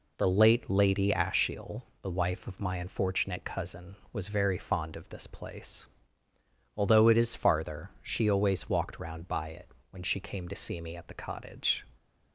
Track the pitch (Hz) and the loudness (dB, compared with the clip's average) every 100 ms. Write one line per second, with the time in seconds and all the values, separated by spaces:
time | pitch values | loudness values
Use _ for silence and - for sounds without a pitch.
0 | _ - 98 95 110 117 - 98 101 98 | _ 0 2 6 6 6 2 4 4 4
1 | 98 92 90 - - - - 104 - _ | 2 2 0 0 -2 -4 -8 -10 -12 _
2 | 98 87 87 92 - - 98 90 87 - | -4 0 0 -2 -8 -6 -4 -4 -6 -2
3 | 95 90 - 90 - - 87 90 92 98 | -2 -2 -4 -6 -6 -6 -6 -8 -12 -16
4 | - 104 98 104 101 90 - 87 80 85 | -8 -6 -2 2 2 0 0 -2 -2 -8
5 | 87 87 - - 90 98 - - - _ | -10 -8 -8 -8 -10 -10 -10 -12 -14 _
6 | _ _ _ _ _ _ _ - 101 110 | _ _ _ _ _ _ _ -2 6 8
7 | 113 113 117 - 98 78 80 76 78 - | 8 6 2 2 2 2 -2 -8 -10 -14
8 | - - 110 98 101 95 - 90 82 - | -8 0 2 4 4 2 0 0 0 -6
9 | 85 82 87 82 80 82 - - _ 92 | -8 -8 -4 -4 -4 -10 -16 -20 _ -8
10 | 92 101 - 95 87 92 - 87 82 85 | -4 -4 -4 -8 -4 -2 -2 -2 -6 -10
11 | - - - 92 - 95 - - - - | -12 -10 -8 -8 -10 -6 -4 -4 -6 -20
12 | _ _ _ | _ _ _